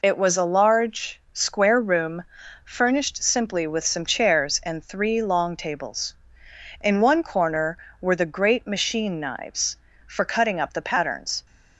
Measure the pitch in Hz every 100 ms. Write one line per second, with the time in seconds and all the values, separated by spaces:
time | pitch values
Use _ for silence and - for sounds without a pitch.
0 | 202 180 190 180 175 185 214 226 233 -
1 | - - _ - - - 202 247 214 175
2 | 160 170 - - - - - - 247 269
3 | 269 - - 254 220 180 160 160 - 175
4 | 165 - 220 160 143 - 175 160 - 190
5 | 214 226 214 180 175 165 165 147 127 -
6 | - - - - - - - - 208 202
7 | 233 320 320 196 165 156 156 170 - -
8 | 180 175 165 180 202 240 - 202 - 226
9 | 214 165 143 120 - - - - _ -
10 | - - 196 226 226 175 143 170 - 254
11 | 160 78 - - - _ _